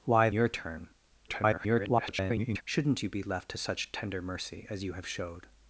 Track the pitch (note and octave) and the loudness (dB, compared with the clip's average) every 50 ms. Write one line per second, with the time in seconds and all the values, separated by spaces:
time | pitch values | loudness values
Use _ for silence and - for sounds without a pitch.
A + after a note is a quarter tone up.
0 | _ - A#2 A2+ A2+ A2 G2 G#2+ A#2+ A#2 - - - E2 E2 D#2+ E2 - - _ | _ 6 6 6 6 6 6 4 2 2 2 -4 -8 -8 -8 -10 -12 -16 -20 _
1 | _ _ _ _ _ - - - G#2+ G#2+ A2 - - G#2 A#2 A#2 G2+ - B2 A#2 | _ _ _ _ _ -10 -2 4 4 4 4 4 2 2 2 2 4 4 2 2
2 | - - - - F#2+ F#2+ A#2 G2+ G#2+ - G#2 - - - - D#3+ C#3+ D3 B2+ - | 2 0 -2 -2 0 0 0 0 0 0 -2 -4 -2 -2 -2 0 2 2 2 2
3 | - F#2+ - G2+ F#2+ G2 F#2+ F2+ - - - - - - F#2+ - - - - - | 0 -4 -4 -4 -2 -2 -4 -4 -4 -6 -8 -6 -4 -4 -4 -4 -4 -6 -6 -6
4 | - G2+ F#2+ F#2 F2 F#2 F#2 F2 - - - - - - A2 F#2+ G2 F#2+ E2+ F#2 | -6 -4 -4 -4 -4 -4 -6 -6 -8 -10 -12 -14 -10 -8 -6 -4 -4 -6 -6 -6
5 | F2+ - - - F#2 E2+ E2+ F2 - - - - - | -8 -8 -6 -6 -6 -6 -8 -12 -16 -20 -20 -20 -20